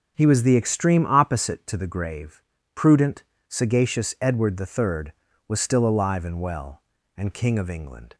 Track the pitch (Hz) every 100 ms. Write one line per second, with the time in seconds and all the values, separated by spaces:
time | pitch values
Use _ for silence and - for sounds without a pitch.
0 | _ - 151 135 123 123 - - 170 170
1 | 156 139 143 120 - - - 85 90 90
2 | 85 78 76 _ _ _ _ - 156 147
3 | 143 - _ _ _ - 117 123 127 -
4 | 107 - 127 120 110 92 95 - 107 80
5 | 76 _ _ _ _ 107 - 127 117 107
6 | 98 95 85 85 90 80 69 71 _ _
7 | _ - 98 - 120 113 90 85 71 60
8 | 58